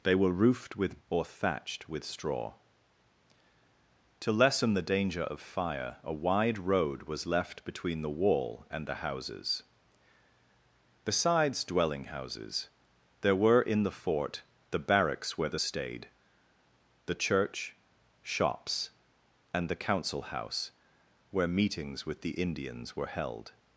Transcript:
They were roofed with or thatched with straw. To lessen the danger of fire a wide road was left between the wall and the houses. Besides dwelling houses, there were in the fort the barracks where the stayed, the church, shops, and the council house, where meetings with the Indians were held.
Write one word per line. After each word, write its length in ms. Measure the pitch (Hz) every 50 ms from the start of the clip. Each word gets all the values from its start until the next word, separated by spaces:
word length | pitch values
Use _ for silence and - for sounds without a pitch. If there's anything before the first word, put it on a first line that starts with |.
| _
They 120 | 95 92
were 160 | 95 98 92
roofed 440 | 90 90 107 123 123 - - - -
with 280 | 98 95 90 - - _ _
or 140 | 87 85 80
thatched 640 | - - - - 95 76 - - - - - -
with 160 | - 78 73 -
straw. 500 | - - - - 78 69 60 55 55 - _ _ _ _ _ _ _ _ _ _ _ _ _ _ _ _ _ _ _ _ _ _ _ _ _ _ _ _ _ _ _ _ _
To 100 | - 117
lessen 420 | 107 107 127 135 131 - 131 113 104
the 80 | 95
danger 420 | 85 - 98 98 98 95 82 87 80
of 180 | - 76 -
fire 560 | - - - 95 90 85 73 67 64 62 60 - -
a 100 | - 80
wide 460 | 76 78 90 95 101 110 120 113 104
road 440 | 87 92 98 92 82 73 69 64 62
was 220 | 69 78 76 -
left 380 | 87 85 87 90 - - - _
between 380 | - - - - 90 82 78
the 80 | 78 78
wall 560 | 73 76 92 101 87 69 64 58 55 - - _
and 180 | - 78 76
the 80 | 67 67
houses. 680 | - - 76 69 67 64 - 55 50 50 - - - - _ _ _ _ _ _ _ _ _ _ _ _ _ _ _ _ _ _ _ _ _ _ _ _ _ _ _ _
Besides 580 | 110 104 - - 170 170 165 156 143 123 - -
dwelling 420 | - 90 90 85 78 73 69 65
houses, 640 | - 76 67 65 62 60 57 55 53 - - - - _ _ _ _ _ _ _ _ _ _
there 140 | - 101 98
were 260 | 95 104 110 117 123
in 220 | - - 107 104 104
the 80 | 92
fort 520 | - - - 92 80 73 71 - - - - _ _ _ _ _
the 80 | - 85
barracks 580 | 73 - 101 101 92 76 67 - - - -
where 120 | - 80 73
the 100 | 73 78
stayed, 480 | - - - 80 67 62 60 58 - - _ _ _ _ _ _ _ _ _ _ _ _ _ _ _ _ _ _ _
the 80 | - 90
church, 640 | - - - 101 95 101 - - - - - - _ _ _ _ _ _ _ _ _
shops, 680 | _ - - - 95 69 - - - - - - - - _ _ _ _ _ _ _ _ _ _ _ _ -
and 140 | 90 87 80
the 80 | 87
council 460 | - - - 101 92 - - - 71
house, 500 | - - - 64 55 55 - - - - _ _ _ _ _ _ _ _ _ _ _ _
where 180 | - 95 87 85
meetings 580 | 87 95 104 101 - 85 76 71 69 67 -
with 160 | 76 76 -
the 100 | - 87
Indians 640 | - - 90 90 80 71 67 64 60 60 60 - -
were 120 | 71 69 67
held. 440 | - 87 78 65 57 55 57 - _ _ _ _ _